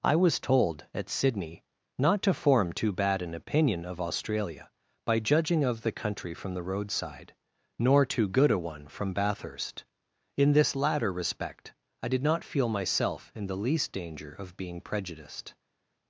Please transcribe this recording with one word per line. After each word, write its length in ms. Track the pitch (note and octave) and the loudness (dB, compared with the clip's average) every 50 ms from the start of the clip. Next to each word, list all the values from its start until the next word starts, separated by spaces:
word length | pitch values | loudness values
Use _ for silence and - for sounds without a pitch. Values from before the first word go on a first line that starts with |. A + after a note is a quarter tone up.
| - | 2
I 120 | - D3 | 2 4
was 240 | E3 F#3 E3+ - - | 4 4 2 2 0
told 460 | - - C3+ C3 G#2+ E2+ D#2+ D#2 - _ - | 0 2 4 4 4 2 0 -6 -12 _ -6
at 140 | G2+ G2+ - | -6 -6 -4
Sydney 540 | - - - C3+ A#2+ G2+ F2 D#2+ E2 - _ _ _ _ _ _ _ | -4 0 0 0 0 0 -6 -6 -10 -14 _ _ _ _ _ _ _
not 280 | - C3 D#3 G3 G3+ - | 0 2 2 2 2 0
to 100 | - - | 0 0
form 400 | - - D3 C3+ A#2 F#2+ F2 E2+ | 2 4 4 6 6 4 2 0
too 180 | - - G#2+ | -2 -2 0
bad 300 | F#2+ F#2 G2 G2 G2 F#2 | 0 2 0 2 0 0
an 140 | F2+ E2+ E2 | -2 -4 -6
opinion 500 | E2 _ - - D3+ D#3+ C3 F#2 E2+ E2+ | -8 _ 0 2 4 4 4 2 0 -2
of 160 | F2+ F2+ F2 | -6 -4 -4
Australia 720 | F2 E2+ - - - - G#2+ G#2+ G#2 F2 D#2 C#2+ - _ _ _ _ _ _ _ _ | -4 -4 -4 -6 -4 -2 -2 -2 -2 -4 -6 -10 -16 _ _ _ _ _ _ _ _
by 140 | - A2+ A2+ | 0 0 0
judging 440 | A2 - D3 D#3+ D#3 - F3 D#3+ C#3+ | 2 2 2 2 2 2 2 2 2
of 180 | B2+ A#2+ A2+ | 2 0 0
the 100 | - A2+ | -4 -4
country 420 | - - - G#2+ G2+ - - F2 E2 | -4 -2 -4 -4 -4 -2 -6 -8 -8
from 220 | - - G2 F#2 | -6 -6 -6 -4
the 80 | F2+ | -4
roadside, 720 | F2 F2+ F#2+ G2+ G#2 G2+ - - F2 D2+ C#2+ C#2 D#2+ - _ _ _ _ _ _ _ _ _ - | -2 -2 -2 -2 -2 -4 -4 -6 -6 -6 -10 -14 -16 -18 _ _ _ _ _ _ _ _ _ 2
nor 280 | A#2 B2+ C#3 C#3+ C#3 | 4 6 8 6 6
too 200 | - - - G#2+ | 4 2 2 2
good 240 | F#2+ F#2+ B2+ C#3+ C#3 | 4 4 4 4 6
a 80 | A2 F#2 | 4 2
one 300 | E2 E2 D#2 D2 D2 - | 0 -4 -8 -8 -14 -16
from 240 | - - G#2 G2 | -8 -4 -4 -2
Bathurst; 720 | F2+ G2 G2+ G#2 G2+ - - D2+ C#2 C#2 - - - - - _ _ _ _ _ _ _ _ _ _ - | 0 0 0 0 -2 -4 -8 -12 -8 -10 -10 -10 -10 -14 -16 _ _ _ _ _ _ _ _ _ _ 2
in 140 | C#3 C#3+ | 4 6
this 220 | C#3+ D3 D3 - - | 6 6 4 4 0
latter 380 | C#3 C3+ D3+ D#3+ D3 B2 G2+ | -2 -2 0 0 0 -2 -2
respect, 600 | F2+ F2+ E2+ - - _ F2+ D#2 D2 _ _ - _ _ _ _ _ _ | -2 -2 -4 -4 -4 _ -8 -8 -8 _ _ -20 _ _ _ _ _ _
I 60 | - A#2+ | -4 -2
did 140 | C3 B2+ | -2 0
not 220 | C3 D3+ D#3+ E3+ - | 2 0 0 0 -4
feel 260 | - - C#3+ B2+ A#2 | -4 -2 0 0 0
myself 600 | A2 G2+ F#2+ - - - B2+ G2+ E2 D2 - - _ | 0 -2 -2 -2 -2 0 0 -2 -2 -6 -12 -14 _
in 120 | A2 G2+ | -6 -4
the 100 | F#2+ F#2+ | -4 -4
least 360 | F#2+ G#2 B2+ D#3+ D3+ - - | -2 0 0 0 0 -2 -4
danger 400 | - G2+ F2 E2+ D#2 D2 D2+ C#2+ | -6 -8 -8 -6 -8 -10 -12 -12
of 240 | D2+ - G2 F2+ F2+ | -10 -10 -12 -12 -8
being 240 | - F#2+ F2 F2 F2 | -8 -8 -6 -6 -10
prejudiced. 760 | - - - G#2 G2 F2+ E2 D2+ D2 - - - - - - _ _ _ _ _ _ _ _ _ _ | -6 -4 -4 -4 -4 -6 -10 -12 -14 -14 -14 -14 -14 -16 -20 _ _ _ _ _ _ _ _ _ _